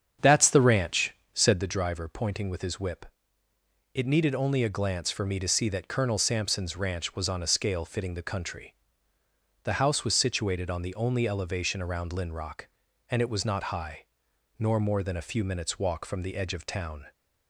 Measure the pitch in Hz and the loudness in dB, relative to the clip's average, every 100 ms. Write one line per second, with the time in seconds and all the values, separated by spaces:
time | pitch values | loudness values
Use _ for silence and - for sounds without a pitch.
0 | _ _ 139 147 - 143 123 107 82 - | _ _ 6 8 8 8 8 6 2 -2
1 | - - _ - - 92 92 98 87 82 | -2 -6 _ 2 4 4 2 0 -2 -2
2 | 82 - 110 95 98 90 92 - 95 82 | -8 -4 -4 -2 -4 -4 -4 -4 -4 -6
3 | - _ _ _ _ _ _ _ _ - | -14 _ _ _ _ _ _ _ _ -4
4 | 127 151 160 131 139 135 113 98 101 90 | 2 4 4 2 2 2 2 2 0 0
5 | 80 - 98 95 92 - 113 92 - - | -4 -4 -2 0 0 0 0 -2 -4 -2
6 | 131 104 - 113 101 - 90 87 95 87 | 0 0 0 0 -2 -2 -4 -4 -4 -2
7 | - - 95 90 82 - 110 90 82 - | -6 -4 -2 -2 -2 0 0 -2 -4 -6
8 | 92 87 - 101 85 - - _ _ _ | -4 -6 -6 -6 -6 -10 -18 _ _ _
9 | _ _ _ _ _ _ - 95 139 147 | _ _ _ _ _ _ -2 2 2 2
10 | 120 - 127 - 104 87 90 87 90 101 | 0 2 2 0 0 -2 -2 -2 -4 -2
11 | 120 123 117 101 90 90 85 98 90 87 | 0 2 0 0 -2 -2 -2 -4 -4 -4
12 | 87 90 85 80 78 - - _ _ _ | -2 -4 -4 -6 -8 -12 -20 _ _ _
13 | _ 120 120 107 110 98 - 90 78 76 | _ 0 0 0 -2 -2 -2 -6 -6 -12
14 | _ _ _ _ _ - 110 110 104 101 | _ _ _ _ _ -4 0 2 2 0
15 | 95 87 - 117 95 90 82 - 95 82 | 0 -4 -2 -2 -2 -2 -4 -2 -2 -2
16 | - 95 90 92 92 85 - 101 82 76 | -4 -4 -4 -4 -4 -6 -6 -6 -6 -8
17 | 71 _ _ _ | -14 _ _ _